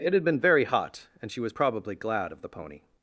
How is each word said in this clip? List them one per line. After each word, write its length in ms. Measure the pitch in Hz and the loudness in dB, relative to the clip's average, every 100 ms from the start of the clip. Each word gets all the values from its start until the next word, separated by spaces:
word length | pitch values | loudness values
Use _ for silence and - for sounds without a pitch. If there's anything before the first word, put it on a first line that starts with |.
It 120 | 175 | 2
had 100 | 190 | 2
been 160 | 165 143 | 2 4
very 240 | 175 156 | 4 4
hot, 420 | 120 117 78 - - _ | 4 0 0 -10 -20 _
and 100 | 107 | -12
she 80 | - | -6
was 140 | 113 | -6
probably 460 | - 139 110 101 95 | 0 -2 0 -8 -8
glad 340 | 110 110 85 | -4 -4 -4
of 100 | 80 | -10
the 80 | 87 | -14
pony. 340 | - 78 73 _ _ | -14 -16 -18 _ _